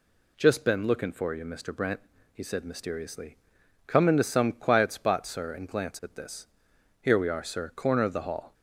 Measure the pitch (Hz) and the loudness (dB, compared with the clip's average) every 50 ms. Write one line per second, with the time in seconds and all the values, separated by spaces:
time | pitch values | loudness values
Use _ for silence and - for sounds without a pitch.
0 | _ _ _ _ _ _ _ - - 156 139 - - 117 107 98 101 113 120 - | _ _ _ _ _ _ _ 6 6 6 6 6 2 0 2 2 2 0 0 0
1 | 107 90 - - 92 85 80 80 82 82 85 - - - 85 - 98 95 101 - | -2 -6 -4 -4 -4 -4 -4 -6 -8 -10 -10 -8 -10 -10 -6 -4 -2 -2 -2 -6
2 | - _ _ _ _ _ _ - 92 - - 90 85 87 85 - - 90 82 82 | -8 _ _ _ _ _ _ -12 -8 -6 -6 -6 -6 -8 -12 -10 -8 -6 -6 -6
3 | 80 73 - - 82 76 - _ _ _ _ _ _ _ _ _ _ - - 151 | -8 -10 -12 -12 -14 -14 -16 _ _ _ _ _ _ _ _ _ _ 2 4 4
4 | 175 170 160 147 123 - - 127 120 117 110 - - - 120 113 107 98 - - | 6 6 4 4 2 2 2 2 2 2 0 -2 2 4 6 6 6 2 -2 -2
5 | _ 110 95 - - - - 95 85 82 78 82 95 90 - 104 92 90 - - | _ 0 0 0 -2 -8 -8 -8 -8 -8 -8 -10 -12 -6 -6 -6 -6 -6 -8 -12
6 | - - _ - 73 - - - - _ _ _ _ _ _ _ _ _ _ _ | -14 -12 _ -12 -12 -12 -14 -16 -16 _ _ _ _ _ _ _ _ _ _ _
7 | _ 135 117 98 90 85 85 80 - - - 90 82 82 _ - - 135 131 123 | _ 4 4 4 4 0 -2 -4 -6 -8 -8 -8 -8 -8 _ -2 0 2 2 2
8 | 113 101 90 85 - 92 82 78 - - _ _ | 2 0 -2 -4 -6 -4 -8 -8 -8 -14 _ _